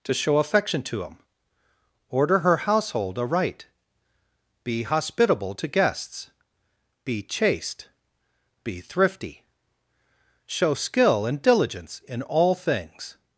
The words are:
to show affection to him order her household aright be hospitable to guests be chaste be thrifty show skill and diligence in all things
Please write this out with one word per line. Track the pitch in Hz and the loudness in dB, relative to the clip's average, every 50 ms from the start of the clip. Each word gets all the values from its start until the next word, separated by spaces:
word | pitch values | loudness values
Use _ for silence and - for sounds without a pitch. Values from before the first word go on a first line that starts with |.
| _ | _
to | - 131 | -2 -2
show | - - 156 147 | 0 2 2 4
affection | 147 151 - - 208 202 - - 143 - | 2 2 4 2 2 2 2 -4 -4 -4
to | - - 104 87 | -4 -6 -6 -6
him | 76 80 _ _ _ _ _ _ _ _ _ _ _ _ _ _ _ _ _ _ _ | -8 -12 _ _ _ _ _ _ _ _ _ _ _ _ _ _ _ _ _ _ _
order | - 127 147 147 185 190 | 0 0 2 4 2 2
her | 151 180 170 147 - | 4 4 2 4 2
household | 208 214 220 214 - - 117 101 92 92 120 | 2 2 2 0 0 -4 -4 -4 -2 -4 -4
aright | 120 120 156 180 180 113 - - - _ _ _ _ _ _ _ _ _ _ _ _ _ _ _ _ _ _ _ _ | -2 0 0 0 0 -2 -4 -8 -20 _ _ _ _ _ _ _ _ _ _ _ _ _ _ _ _ _ _ _ _
be | 123 117 117 | -6 -4 -4
hospitable | 113 - 156 156 147 - - - 233 202 175 101 98 95 | -2 -2 -2 -2 -2 -4 0 0 2 2 2 0 0 -8
to | 98 - - | -6 -6 -8
guests | 135 - 190 185 117 - - - - - - - _ _ _ _ _ _ _ _ _ _ _ _ _ _ _ | -2 0 2 2 2 0 -4 -14 -14 -14 -18 -18 _ _ _ _ _ _ _ _ _ _ _ _ _ _ _
be | _ 135 120 104 | _ -6 -6 -6
chaste | 98 - - - 220 202 123 - - - - - - _ _ _ _ _ _ _ _ _ _ _ _ _ _ _ | -6 -8 -4 0 2 2 2 0 -6 -12 -12 -14 -20 _ _ _ _ _ _ _ _ _ _ _ _ _ _ _
be | _ 117 92 87 | _ -8 -8 -8
thrifty | - - - 175 190 185 190 - - 107 - _ _ _ _ _ _ _ _ _ _ _ _ _ _ _ _ _ _ _ _ _ _ | -12 -8 0 2 2 2 2 -6 -12 -12 -12 _ _ _ _ _ _ _ _ _ _ _ _ _ _ _ _ _ _ _ _ _ _
show | - - - 175 160 | -12 -2 0 0 0
skill | 143 - - - - 247 254 208 123 104 104 | 0 -2 -4 -2 2 4 4 4 4 2 0
and | 117 139 143 | -2 -4 0
diligence | - 254 247 220 139 - - 92 85 - - - _ | 2 4 4 4 2 0 -4 -12 -12 -14 -18 -18 _
in | - 123 117 | -8 -8 -8
all | 131 - 143 156 175 180 180 | -6 -2 2 4 4 4 2
things | 180 - 175 135 101 82 78 _ - - - - _ _ _ _ | 0 0 -2 -2 -2 -4 -10 _ -18 -18 -18 -18 _ _ _ _